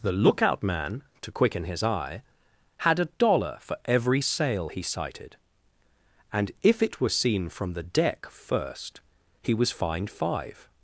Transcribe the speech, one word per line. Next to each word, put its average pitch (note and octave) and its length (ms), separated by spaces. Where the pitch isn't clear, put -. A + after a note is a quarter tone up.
The G2+ 100
lookout A2 520
man, F2+ 400
to - 100
quicken G#2 340
his F2 180
eye, F#2 400
had E3 220
a F3 100
dollar C3+ 420
for - 240
every B2 360
sail A#2 500
he F#2 160
sighted, - 540
and G#2 200
if A3+ 200
it - 180
were B2 80
seen G2+ 400
from F2+ 240
the E2+ 100
deck B2+ 500
first - 680
he A#2 140
was A#2 160
fined E2 400
five. F#2+ 580